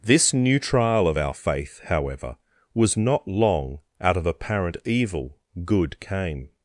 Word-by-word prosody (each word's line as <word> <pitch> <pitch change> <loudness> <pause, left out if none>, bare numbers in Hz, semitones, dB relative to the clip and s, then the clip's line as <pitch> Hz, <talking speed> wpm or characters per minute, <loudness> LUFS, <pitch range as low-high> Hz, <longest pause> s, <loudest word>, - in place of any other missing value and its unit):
This 130 +10 +6
new 130 +1 +4
trial 115 -7 +2
of 80 -1 +1
our 70 -3 -1
faith, 70 +2 -5
however, 70 -4 -4 0.4
was 115 -4 +3
not 120 +7 +1
long; 95 -9 0 0.2
out 90 0 +3
of 90 -2 -3
apparent 95 -2 -3
evil, 95 - -2 0.3
good 85 -6 0
came. 90 -9 -6
95 Hz, 145 wpm, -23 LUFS, 75-115 Hz, 0.4 s, This